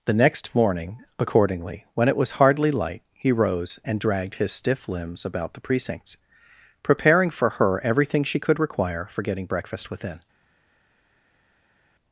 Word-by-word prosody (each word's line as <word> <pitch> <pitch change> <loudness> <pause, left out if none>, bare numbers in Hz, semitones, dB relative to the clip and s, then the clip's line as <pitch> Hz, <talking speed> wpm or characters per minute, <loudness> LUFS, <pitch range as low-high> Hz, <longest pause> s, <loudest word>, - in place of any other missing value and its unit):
The 115 - +1
next 145 +5 +3
morning, 95 -4 +1 0.2
accordingly, 95 -7 0
when - - +3
it - - +1
was - - 0
hardly 145 +3 +6
light, 135 - -4
he 135 - 0
rose 95 -7 +1
and 110 -1 -3
dragged 100 -1 -2
his 100 -2 -1
stiff 130 +1 +1
limbs 85 -2 -6
about - - -6
the - - -16
precincts, 130 -1 -1 0.6
preparing 155 +5 +5
for 155 - 0
her 95 -1 +1
everything 145 +5 +1
she 140 - -1
could 155 -1 +1
require 90 - -3
for 110 - -6
getting 95 -2 -5
breakfast - - -3
within. - - -10
110 Hz, 150 wpm, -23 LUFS, 95-140 Hz, 0.6 s, hardly